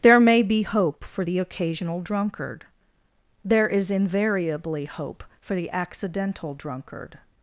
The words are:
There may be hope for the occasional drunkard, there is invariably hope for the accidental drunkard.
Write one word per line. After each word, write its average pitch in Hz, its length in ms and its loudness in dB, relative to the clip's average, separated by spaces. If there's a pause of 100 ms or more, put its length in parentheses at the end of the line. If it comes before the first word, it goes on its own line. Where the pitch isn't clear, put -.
There 233 180 10
may 233 220 8
be 214 220 2
hope 190 400 0
for - 220 -4
the 180 160 0
occasional 170 600 -4
drunkard, 196 640 -4 (760)
there 214 240 0
is 196 220 -2
invariably 180 960 -2
hope - 380 -10 (180)
for - 140 -6
the 175 160 -4
accidental 180 840 -6
drunkard. 139 680 -12 (240)